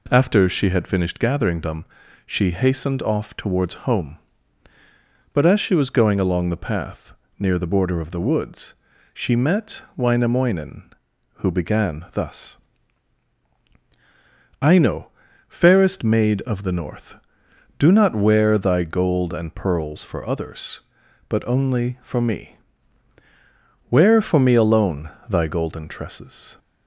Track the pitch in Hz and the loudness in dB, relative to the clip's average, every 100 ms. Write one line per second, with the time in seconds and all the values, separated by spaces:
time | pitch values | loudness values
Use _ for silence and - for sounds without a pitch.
0 | - 127 131 107 92 - 98 92 - 95 | 2 0 4 4 2 2 0 0 0 -2
1 | 87 - 117 143 107 85 80 78 - _ | -2 -2 -2 0 -2 -2 -6 -8 -12 _
2 | - _ - - 95 87 131 135 143 131 | -20 _ -12 -2 -2 2 0 0 -4 -4
3 | - 104 - - 104 92 90 - - 110 | -2 -4 -6 -8 -4 -2 -2 -4 -2 -2
4 | 76 76 _ _ _ _ _ _ _ _ | -4 -14 _ _ _ _ _ _ _ _
5 | _ _ _ 147 156 202 - 170 135 - | _ _ _ 2 2 2 2 0 2 2
6 | 110 101 95 90 87 85 - 104 80 - | 2 2 0 0 -2 -4 -4 -4 -6 -14
7 | - - _ _ 98 90 85 98 90 87 | -20 -20 _ _ -2 -2 0 0 0 -2
8 | 78 87 104 156 71 - - _ _ _ | -4 -4 -2 -2 -4 -12 -18 _ _ _
9 | _ - - 120 135 202 - - - - | _ -10 -2 0 2 -2 -4 -18 -14 -2
10 | 123 120 120 123 131 87 73 - - _ | 0 2 2 0 0 -2 -6 -14 -20 _
11 | _ _ _ _ 95 87 85 110 98 76 | _ _ _ _ -2 -2 0 0 0 -4
12 | 85 - 80 - - - _ _ _ _ | -8 -6 -6 -10 -18 -20 _ _ _ _
13 | _ _ _ _ _ _ _ _ _ _ | _ _ _ _ _ _ _ _ _ _
14 | _ _ _ _ _ _ 143 185 127 78 | _ _ _ _ _ _ 4 4 4 0
15 | - _ _ _ _ - 175 190 190 - | -10 _ _ _ _ 2 4 6 2 0
16 | 113 113 107 101 - 98 98 87 76 - | 0 2 2 0 -4 -6 -4 -4 -6 -12
17 | - - _ _ _ _ _ _ 151 208 | -20 -20 _ _ _ _ _ _ 4 6
18 | 208 107 104 107 107 107 92 90 82 90 | 4 2 2 4 4 2 2 0 0 -2
19 | 92 90 90 78 82 - 98 87 76 78 | 0 0 -2 -4 -8 -6 -2 -2 -2 -10
20 | - 76 - 135 - - - - _ _ | -10 -10 -6 -6 -8 -10 -12 -14 _ _
21 | _ _ _ 107 - 127 135 127 120 127 | _ _ _ -6 0 0 0 0 -2 -6
22 | - 123 120 98 - _ _ _ _ _ | -6 -2 -2 -4 -8 _ _ _ _ _
23 | _ _ _ _ _ _ _ _ _ 123 | _ _ _ _ _ _ _ _ _ 4
24 | 196 226 - 147 127 120 110 110 101 71 | 6 4 2 2 4 4 4 2 2 -2
25 | 78 - - 95 80 85 82 82 78 - | -12 -18 -4 -2 0 -2 -4 -6 -12 -12
26 | 80 - - - - - _ _ | -10 -10 -10 -12 -12 -16 _ _